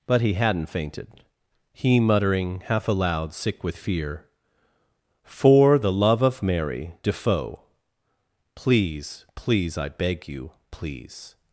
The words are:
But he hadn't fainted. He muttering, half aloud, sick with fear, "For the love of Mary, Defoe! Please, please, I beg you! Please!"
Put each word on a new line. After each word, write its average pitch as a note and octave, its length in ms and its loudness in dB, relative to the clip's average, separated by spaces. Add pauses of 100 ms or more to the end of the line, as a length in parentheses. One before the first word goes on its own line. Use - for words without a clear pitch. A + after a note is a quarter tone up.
But B2 160 2
he A2+ 120 2
hadn't F#2 340 0
fainted. - 560 -10 (500)
He B2+ 260 2
muttering, G2 640 2
half A2 260 -2
aloud, F2 440 -2
sick - 300 -6
with F2 140 -4
fear, D2+ 480 -6 (960)
"For C#3 560 6
the G#2 140 0
love G#2+ 300 2
of C3 180 0
Mary, E2 640 -4
Defoe! F2 580 -4 (920)
Please, F2+ 680 -2 (100)
please, F#2 420 -2
I D2 120 -6
beg F2 380 -6
you! C2+ 260 -12 (180)
Please!" - 640 -14 (180)